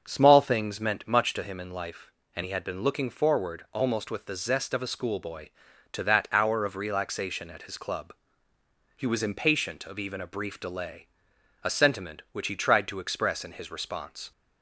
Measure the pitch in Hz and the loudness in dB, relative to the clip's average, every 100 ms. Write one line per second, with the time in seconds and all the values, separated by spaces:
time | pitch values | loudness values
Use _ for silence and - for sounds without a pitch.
0 | - - 143 143 - 117 107 101 110 98 | -10 6 10 10 10 0 0 -2 -2 -2
1 | - 120 117 - 95 92 90 90 85 - | 2 2 2 -4 -6 -8 -6 -6 -8 -10
2 | - _ _ - 92 95 95 92 120 139 | -20 _ _ -8 -4 -4 -4 -2 -2 0
3 | 127 - 151 143 90 82 - 107 131 110 | -6 0 2 2 -2 -8 -10 -2 0 0
4 | - 107 - 92 117 131 - 127 123 - | -4 -8 -6 -6 -2 -2 0 -4 -4 -4
5 | 120 98 82 80 78 _ - - _ - | -2 -2 -4 -10 -14 _ -20 -20 _ -4
6 | 95 92 - 104 110 110 101 95 104 98 | 2 2 4 2 4 2 0 -2 -2 -2
7 | 98 - 95 - 85 80 - - - 85 | -2 -4 -6 -6 -10 -14 -14 -10 -6 -6
8 | 78 - _ _ _ _ _ _ _ _ | -8 -20 _ _ _ _ _ _ _ _
9 | 131 113 104 95 156 151 - 80 - 98 | -2 0 -2 0 0 2 -4 -8 -12 -8
10 | 98 95 87 98 104 - 90 90 85 82 | -8 -8 -8 -6 -6 -6 -8 -6 -8 -10
11 | - _ _ _ _ _ 92 - 143 - | -20 _ _ _ _ _ -6 4 2 2
12 | 87 78 - 107 - 98 - 110 101 98 | -10 -14 -12 -8 -6 -2 4 4 4 -6
13 | 87 - 104 87 90 - 85 82 - 87 | -6 -2 -2 -2 -10 -12 -12 -10 -8 -8
14 | 73 - - _ _ _ | -8 -14 -16 _ _ _